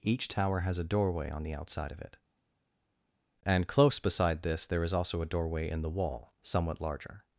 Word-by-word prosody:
Each 115 +4 +1
tower 95 -2 0
has 90 -1 -2
a - - -2
doorway 90 -4 0
on 75 +1 -7
the 80 0 -6
outside 75 - -5
of - - -14
it, - - -14 1.3
and 90 -2 +3
close 140 +5 +6
beside 85 -4 +3
this 80 -3 0
there 85 -2 -1
is 85 - 0
also 90 -1 +1
a - - -3
doorway 80 -1 -3
in 80 +1 -4
the 80 - -4
wall, 80 -7 -5
somewhat 85 -3 0
larger. 75 -2 -8
85 Hz, 195 wpm, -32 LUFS, 80-95 Hz, 1.3 s, close